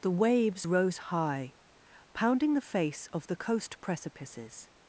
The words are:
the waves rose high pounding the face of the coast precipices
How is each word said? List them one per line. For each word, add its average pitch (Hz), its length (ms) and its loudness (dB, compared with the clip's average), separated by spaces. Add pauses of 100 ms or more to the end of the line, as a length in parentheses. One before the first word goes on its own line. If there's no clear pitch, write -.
the 190 100 2
waves 220 540 4
rose 180 480 2
high 143 440 -2 (580)
pounding 254 400 2
the 285 80 2
face 165 500 -2
of - 160 -6
the 175 80 -4
coast - 500 -4
precipices - 880 -10 (200)